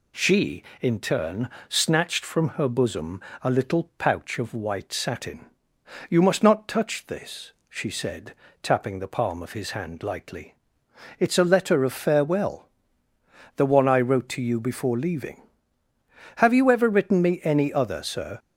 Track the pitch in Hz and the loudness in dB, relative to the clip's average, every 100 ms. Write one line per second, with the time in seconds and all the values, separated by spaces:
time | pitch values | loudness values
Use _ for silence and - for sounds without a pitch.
0 | _ - - 208 87 73 - - 127 107 | _ -4 2 2 2 -6 -16 -4 -2 -2
1 | - 131 80 98 123 - - - - 160 | -2 -2 -2 -4 -6 -8 -6 -2 2 2
2 | 175 - - 170 160 - 139 120 123 95 | 2 -6 -4 -2 -2 0 -2 2 0 0
3 | 80 95 - - 131 127 127 170 160 _ | -8 -10 -14 -6 0 0 2 -2 -2 _
4 | 147 95 - - 113 117 104 98 - - | 0 0 -6 -8 -6 -6 -4 -6 -6 -6
5 | - 117 - - - _ _ _ - - | -6 -6 -10 -14 -18 _ _ _ -20 -20
6 | - 170 190 175 214 208 - 220 - - | 0 4 4 4 4 4 0 -4 -4 -8
7 | - 76 - - - _ _ - 107 - | -10 -12 -10 -16 -16 _ _ -10 -8 -6
8 | 104 82 - - - _ - 131 113 95 | -8 -8 -16 -20 -20 _ 0 0 0 -8
9 | 95 - 110 85 85 113 95 110 82 82 | -6 -2 -2 -2 -10 -10 -8 -8 -10 -8
10 | 101 92 - 85 78 _ _ _ _ _ | -8 -8 -10 -16 -16 _ _ _ _ _
11 | - - 185 - 180 185 - 160 131 - | -20 -4 0 2 4 2 4 2 2 -2
12 | - 147 143 190 156 - _ _ _ _ | 2 2 2 -2 -2 -6 _ _ _ _
13 | _ _ _ - - - 139 139 135 131 | _ _ _ -20 -16 -2 4 6 6 2
14 | 123 135 127 - 120 117 123 120 131 120 | 2 0 0 -6 -2 -2 -2 -2 -2 -2
15 | 165 160 - - _ _ _ _ _ _ | -2 -6 -8 -14 _ _ _ _ _ _
16 | _ - - - 233 254 262 240 233 202 | _ -20 -20 2 4 6 4 4 4 2
17 | 185 185 175 175 165 147 143 147 113 80 | 4 4 4 2 2 2 2 0 -2 -4
18 | - - 78 101 _ | -6 -8 -8 -12 _